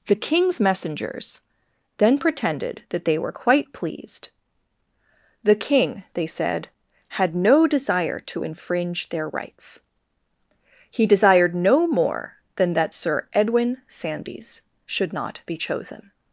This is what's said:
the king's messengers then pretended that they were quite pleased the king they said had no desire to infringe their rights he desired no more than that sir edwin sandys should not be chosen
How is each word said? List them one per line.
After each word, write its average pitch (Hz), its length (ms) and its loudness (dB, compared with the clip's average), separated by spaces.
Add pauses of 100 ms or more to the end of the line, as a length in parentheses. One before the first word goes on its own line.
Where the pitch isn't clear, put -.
the 208 80 4
king's 349 440 0
messengers 185 800 -2 (560)
then 240 200 4
pretended 220 720 -4
that 175 160 -6
they 156 140 0
were - 120 -6
quite - 400 0
pleased - 580 -8 (1120)
the 214 120 6
king 214 480 0 (120)
they 170 100 -2
said 165 440 -4 (500)
had 175 160 2
no 247 320 6
desire 185 520 0
to - 240 -8
infringe 175 680 -4
their 156 200 -4
rights - 540 -8 (1040)
he - 160 2
desired 185 480 6
no 202 320 4
more 190 520 -2 (180)
than 180 180 0
that 160 220 0
sir - 400 -2
edwin 240 560 0
sandys - 720 -8 (260)
should 175 260 -4
not - 340 -6
be 165 100 -6
chosen - 560 -6 (200)